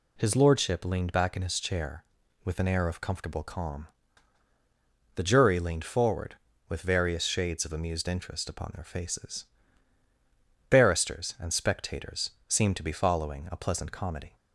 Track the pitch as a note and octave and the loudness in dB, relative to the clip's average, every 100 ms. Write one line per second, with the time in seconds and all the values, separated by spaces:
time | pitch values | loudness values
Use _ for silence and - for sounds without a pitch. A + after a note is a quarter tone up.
0 | _ - A2 B2+ C#3+ C#3 - F2 F2+ F#2 | _ -2 0 6 6 6 2 -2 0 0
1 | F2+ F2+ F#2 F#2+ F2+ - - F2+ D2+ D2+ | 2 2 0 -2 -4 -4 -4 -4 -4 -8
2 | _ _ _ _ G2 F2+ F#2 F#2 E2+ E2 | _ _ _ _ -6 0 2 2 0 -2
3 | - F#2 E2 D#2 - - E2 D2 D#2+ _ | -4 -4 -4 -8 -6 -6 -6 -8 -12 _
4 | _ _ _ _ _ _ _ _ _ _ | _ _ _ _ _ _ _ _ _ _
5 | _ - F2 C3 B2 F2+ E2+ E2 - - | _ -4 4 6 8 4 0 -4 -4 0
6 | A#2+ E2 - - _ _ _ - F2+ F2+ | 2 0 -8 -16 _ _ _ -6 0 2
7 | F2 E2 - - F2 E2 D#2 D#2 E2 E2 | 2 0 -2 -2 -2 -2 -6 -4 -4 -4
8 | - F2+ - - - - E2+ - F2 F#2 | -4 -4 -6 -10 -10 -8 -10 -10 -10 -10
9 | F2 - - - - _ _ _ _ _ | -8 -10 -10 -14 -14 _ _ _ _ _
10 | _ _ _ _ _ _ _ C3 A2+ F2 | _ _ _ _ _ _ _ 8 8 4
11 | - D#2 - - E2 - - - - C#2+ | -2 -6 -10 -8 -6 -2 -2 -2 -6 -10
12 | - - - _ _ - G#2+ F2+ E2 - | -10 -8 -10 _ _ 2 2 2 -4 0
13 | F#2 E2+ D2+ C#2+ D#2+ E2+ - E2+ E2 - | 2 2 -2 -6 -10 -6 -4 -4 -6 -6
14 | F#2 D2+ D#2 _ _ | -6 -6 -10 _ _